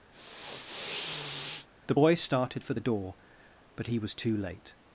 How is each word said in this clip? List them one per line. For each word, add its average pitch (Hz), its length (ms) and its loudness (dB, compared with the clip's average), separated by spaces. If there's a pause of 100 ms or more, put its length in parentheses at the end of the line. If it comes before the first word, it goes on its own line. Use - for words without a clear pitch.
(1900)
The 131 80 2
boy 156 220 10
started 127 500 0
for 131 120 -4
the 117 80 0
door, 101 340 0 (600)
but 113 120 -6
he 120 100 0
was 107 160 -2
too 110 240 0
late. 95 380 -6 (200)